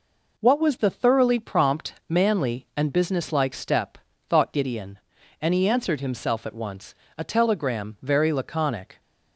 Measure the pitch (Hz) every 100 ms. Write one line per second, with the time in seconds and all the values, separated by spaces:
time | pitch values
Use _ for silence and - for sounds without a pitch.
0 | _ _ _ _ 226 294 311 262 202 -
1 | 247 269 247 240 - 180 139 147 - -
2 | _ 170 202 208 131 120 _ - 151 170
3 | 175 185 - 147 135 - - 135 101 -
4 | _ _ _ 165 127 147 131 117 98 98
5 | _ _ _ _ 160 180 190 240 208 143
6 | 135 123 135 113 110 113 107 98 - _
7 | _ - - 226 233 190 135 113 104 107
8 | 131 143 160 143 127 160 151 104 92 -
9 | _ _ _